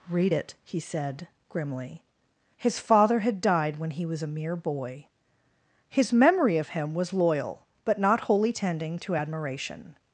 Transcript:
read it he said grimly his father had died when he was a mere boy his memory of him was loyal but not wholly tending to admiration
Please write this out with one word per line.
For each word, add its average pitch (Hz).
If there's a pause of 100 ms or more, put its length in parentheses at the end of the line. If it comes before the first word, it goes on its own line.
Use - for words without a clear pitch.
read 175
it -
he 175
said 143 (200)
grimly 143 (540)
his -
father 214
had 202
died 156
when 160
he 165
was 160
a 156
mere 156
boy 143 (800)
his -
memory 262
of 156
him 151
was 175
loyal 156 (180)
but 208
not 202
wholly 214
tending 165
to 180
admiration 151 (160)